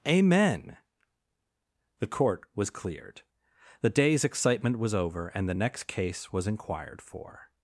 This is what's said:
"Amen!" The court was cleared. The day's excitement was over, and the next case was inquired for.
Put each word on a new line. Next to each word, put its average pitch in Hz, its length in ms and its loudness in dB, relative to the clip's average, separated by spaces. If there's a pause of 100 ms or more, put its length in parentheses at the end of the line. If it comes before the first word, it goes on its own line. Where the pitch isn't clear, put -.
"Amen!" 180 680 4 (1200)
The 110 80 -2
court 110 360 0 (120)
was 101 140 -2
cleared. - 520 -12 (600)
The 156 80 2
day's 147 340 4
excitement 123 560 0
was 110 140 0
over, 87 360 -2
and 95 180 -2
the 90 60 -2
next 101 320 -2
case - 480 -6
was 92 160 -2
inquired 73 540 -8
for. - 480 -18 (140)